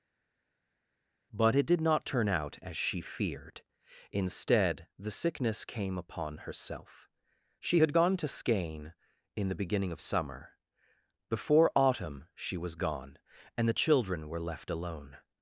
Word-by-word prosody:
But 115 +3 +3
it 140 - +3
did 175 -1 +3
not 160 -1 +2
turn 120 -6 0
out 75 -6 -2
as - - -10
she - - -1
feared. - - -6 0.5
Instead, 95 -2 +2
the 105 +2 -6
sickness 120 -4 +1
came 95 -5 -5
upon 80 -3 -8
herself. - - -5 0.5
She 175 - +2
had 155 -2 +5
gone 170 +4 +4
to 160 -4 -2
Skane 85 - +1 0.4
in 100 -2 -2
the 95 - -2
beginning 95 +1 -2
of 85 - -5
summer; - - -1 0.7
before 150 +9 +4
autumn 95 - +1
she 90 - -4
was 85 -1 -5
gone, 70 -4 -5 0.4
and 115 -1 +1
the 115 - +3
children 95 - +2
were 85 +1 -5
left 85 -1 -8
alone. 80 -5 -7
100 Hz, 140 wpm, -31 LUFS, 85-135 Hz, 0.7 s, had